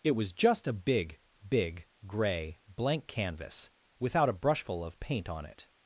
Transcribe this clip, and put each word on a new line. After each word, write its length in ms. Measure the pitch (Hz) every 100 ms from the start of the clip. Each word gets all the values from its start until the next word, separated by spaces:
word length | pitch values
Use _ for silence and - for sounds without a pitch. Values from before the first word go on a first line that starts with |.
It 120 | 156
was 180 | 117 101
just 340 | - 226 226 -
a 60 |
big 460 | 107 139 120 80 - _ _ 98
big, 380 | 123 87 82 - _ 98
gray, 500 | 104 104 87 78 80 -
blank 380 | - 127 156
canvas, 640 | - - 95 80 78 - - _ _ _
without 300 | 127 170 143
a 100 | 95
brushful 440 | 139 151 - 87
of 160 | 82 -
paint 300 | - 123 90
on 160 | 80
it. 240 | 73 - - _